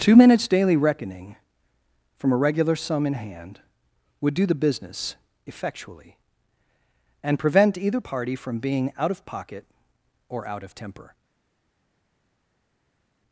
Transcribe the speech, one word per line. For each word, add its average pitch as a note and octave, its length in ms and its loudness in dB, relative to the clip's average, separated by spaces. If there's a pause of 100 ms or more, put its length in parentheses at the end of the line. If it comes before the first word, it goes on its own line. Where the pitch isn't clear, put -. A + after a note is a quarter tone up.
Two G#3+ 140 6
minutes' A#3+ 320 10
daily F#3 280 2
reckoning G#2 600 -4 (800)
from C3+ 160 0
a B2 40 2
regular D3+ 380 0
sum D3+ 300 -4
in C#3 80 -4
hand G2+ 460 -12 (600)
would C#3+ 140 0
do F#3 140 0
the F3 80 0
business C3 600 -4 (300)
effectually, - 680 -14 (1040)
and C#3+ 160 -2
prevent F#3+ 380 2
either G3 240 -2
party C3 380 -6
from A#2 240 -8
being C3+ 360 -2
out D#3+ 140 -4
of - 160 -8
pocket G2 400 -14 (640)
or A2+ 160 -10
out G#2 160 -8
of G2 140 -18
temper. - 400 -16 (2250)